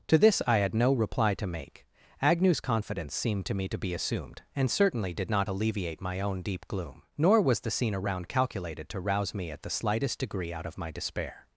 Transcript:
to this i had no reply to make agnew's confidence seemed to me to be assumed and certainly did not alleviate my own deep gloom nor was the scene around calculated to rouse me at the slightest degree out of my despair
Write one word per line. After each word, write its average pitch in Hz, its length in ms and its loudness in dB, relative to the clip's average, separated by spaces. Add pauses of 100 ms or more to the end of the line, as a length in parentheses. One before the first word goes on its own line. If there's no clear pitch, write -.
to 160 100 6
this 202 280 6
i 117 120 4
had 101 180 2
no 123 180 4
reply 110 420 2
to 101 120 -4
make 85 380 -8 (360)
agnew's 170 380 4
confidence 107 560 -2
seemed 104 320 0
to 107 80 0
me 95 120 0
to 92 120 -4
be 90 160 -2
assumed - 480 -4 (120)
and 131 140 2
certainly 117 420 2
did 87 200 -2
not 101 180 2
alleviate 98 560 -2
my 92 180 -4
own 95 220 -2
deep 92 240 -6
gloom 85 380 -6 (120)
nor 196 240 6
was 139 200 2
the - 100 -6
scene 110 240 0
around 95 340 -2
calculated 90 640 -2
to 101 100 -6
rouse 101 360 -2
me 87 160 -4
at 73 100 -12
the - 80 -8
slightest 113 480 -2
degree 92 340 -4
out 82 140 -6
of 80 120 -8
my 82 120 -4
despair - 560 -8 (120)